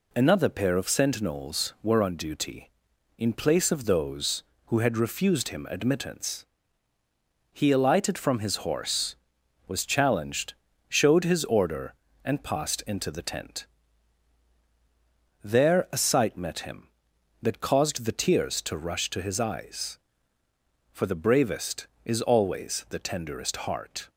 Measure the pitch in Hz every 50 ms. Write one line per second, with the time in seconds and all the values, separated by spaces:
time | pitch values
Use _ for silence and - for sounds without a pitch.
0 | _ _ _ 123 127 151 196 190 147 113 - - 98 92 90 92 95 - - -
1 | 139 139 127 - 107 85 73 71 69 73 80 - - - - _ - 107 110 113
2 | 101 95 87 78 82 80 78 - - - 110 - - _ _ _ _ _ _ _
3 | _ _ _ - 113 117 110 - - 151 160 180 - - - 143 120 104 95 82
4 | 73 69 69 71 69 - - - _ _ _ _ _ _ 120 110 113 120 117 110
5 | 117 110 - - 190 196 180 131 - - - 73 71 - 73 92 107 123 139 -
6 | - - - - - - - - - _ _ _ _ _ _ _ _ _ _ _
7 | _ _ _ _ _ _ _ _ _ _ _ - 151 143 139 131 131 131 151 190
8 | - - 180 - - 147 127 113 104 101 - - - 85 71 60 - - - -
9 | - - - _ _ _ _ _ _ _ _ _ _ - 92 - - - - -
10 | 139 139 113 85 73 69 71 - - - - _ _ _ _ _ _ _ - -
11 | - 143 156 180 175 170 180 165 143 - 117 107 92 82 78 69 65 - - _
12 | _ _ _ _ _ 127 143 143 - - 101 80 76 - - - - - 104 92
13 | - 85 73 82 - - - 69 - - _ - - _ _ _ _ _ _ _
14 | _ _ _ _ _ _ _ _ _ _ _ _ _ _ _ _ _ _ _ _
15 | _ _ _ _ _ _ _ _ - 104 107 123 139 156 175 185 - _ - 123
16 | - - - 139 113 101 - 90 90 82 - - - - 55 50 - _ _ _
17 | _ _ _ _ _ _ _ _ - 113 110 _ - - 139 135 151 151 - -
18 | 117 113 - - - - 175 123 69 65 - - - - - 80 78 85 87 -
19 | - - - 101 87 101 95 104 117 110 87 57 - - - - - - - _
20 | _ _ _ _ _ _ _ _ _ _ _ _ _ _ _ _ _ _ _ -
21 | 110 95 98 82 82 110 123 143 139 101 76 - - - - - - _ _ _
22 | _ - 117 110 - - 123 113 101 92 - - - - - - - _ - 85
23 | _ - 101 90 82 76 69 62 64 - - - - 104 85 60 52 - _ -
24 | - - _